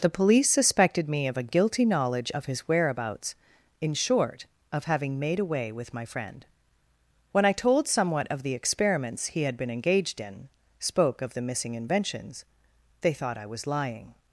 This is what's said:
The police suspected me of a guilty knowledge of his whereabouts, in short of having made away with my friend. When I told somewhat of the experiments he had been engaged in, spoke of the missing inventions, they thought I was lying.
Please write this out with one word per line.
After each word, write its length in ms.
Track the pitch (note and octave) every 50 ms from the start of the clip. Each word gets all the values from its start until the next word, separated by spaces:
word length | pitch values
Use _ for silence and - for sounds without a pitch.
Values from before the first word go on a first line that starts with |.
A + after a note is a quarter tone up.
The 80 | - F3
police 400 | - - F#3+ G3+ A3 B3+ C#4 -
suspected 580 | - C#4 B3 - - - F#3+ F3+ - F3+ D#3+
me 200 | D3 D3 D3 C#3
of 100 | C3 B2
a 60 | C3 B2
guilty 420 | A#2 - E3+ G3 A3 - - B3
knowledge 460 | A3+ G3 D3+ C3 B2 B2 B2 A#2+ -
of 160 | - C#3+ -
his 240 | - C3 - - -
whereabouts, 680 | D#3+ E3+ E3+ D3 B2+ B2 A#2 A2 G2+ - - - - _ _ _ _ _ _ _ _ _
in 140 | D#3+ D#3 D3+
short 520 | - - - B3+ A#3 D3 A#2 - - - _ _ _ _ _
of 140 | - D3 -
having 340 | D#3+ D#3+ C#3+ C#3+ C#3 C3+ C3+
made 220 | C#3+ D3+ F3 F#3+
away 320 | G#3 E3+ D#3+ C3+ A#2 A2
with 200 | A2 A#2 A#2+ -
my 120 | - A#2 A#2
friend. 420 | - - C3 A2 F#2 - - - _ _ _ _ _ _ _ _ _ _ _ _ _ _ _ _ _
When 120 | - G3 G3+
I 60 | G3+
told 380 | F#3+ - - B3 B3+ D4 D4 -
somewhat 400 | - A3+ F#3+ F3 D#3+ D3 C3+ -
of 120 | D3 C#3
the 120 | C3 C#3 C3
experiments 720 | A#2+ - - - - G#3 G#3 F#3 D3 C3 A#2 - - -
he 160 | - - E3+
had 140 | D3 C#3 B2
been 140 | A#2 C3 A#2+
engaged 500 | A#2 B2 A#2 E3+ F#3 G3 F3 - - -
in, 300 | G#2+ G2+ G2 - C3 - _ _ _ _ _ _
spoke 420 | - - - - E3+ C3+ A#2 -
of 120 | C3 A#2+
the 80 | - B2+
missing 340 | B2 B2 B2+ - - A#2+ A#2
inventions, 680 | A#2 A2+ A#2+ F3 G3+ G3 - - G#2+ - A#2 C3 - - _ _ _ _ _ _ _ _ _ _ _
they 120 | - F3
thought 240 | C#3+ - C#3 B2 A#2
I 100 | A2 G#2
was 200 | G#2 A2+ A2+ -
lying. 480 | C#3+ C#3+ D3 C#3+ B2+ A2+ G#2+ F#2+ A#2 A#2 _ _ _